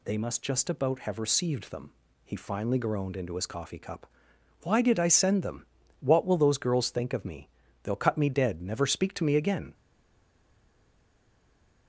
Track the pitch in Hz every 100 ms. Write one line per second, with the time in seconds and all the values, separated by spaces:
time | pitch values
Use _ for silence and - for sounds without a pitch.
0 | - 107 117 - - 127 - 160 131 131
1 | - 101 110 - 175 131 - 78 71 _
2 | _ _ _ 101 - 101 113 127 110 107
3 | 95 92 87 87 - 87 82 82 - 85
4 | - _ _ _ _ _ 160 220 240 180
5 | 170 - 185 202 107 69 - _ _ _
6 | 131 160 185 175 147 139 127 123 - 123
7 | 120 113 90 73 - _ _ _ - 98
8 | - - 143 135 127 82 90 110 139 -
9 | 190 - 156 147 165 175 71 - _ _
10 | _ _ _ _ _ _ _ _ _ _
11 | _ _ _ _ _ _ _ _